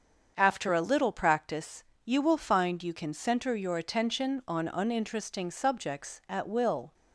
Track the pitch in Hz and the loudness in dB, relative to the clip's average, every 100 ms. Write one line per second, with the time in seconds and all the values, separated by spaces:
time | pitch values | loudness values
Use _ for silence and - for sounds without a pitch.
0 | _ _ _ - 196 - 202 170 180 285 | _ _ _ 4 4 4 2 2 4 2
1 | 247 - 170 156 - 156 - - _ _ | 2 4 4 4 2 -8 -8 -16 _ _
2 | - 269 285 311 - 196 180 175 175 165 | 0 2 4 2 4 4 4 -2 -6 -6
3 | 160 151 - 240 262 226 185 170 165 233 | -8 -4 -2 0 0 -2 -2 -4 -2 -2
4 | 226 - 269 269 - 165 165 - 214 233 | -2 -2 -2 -4 -4 -4 -2 -2 -2 -2
5 | 214 220 - - 175 - 269 247 156 143 | -2 -6 -6 -6 -6 0 -2 0 -6 -6
6 | - - - 196 - 226 233 147 131 _ | -10 -18 -8 -6 -2 0 0 0 -6 _
7 | _ | _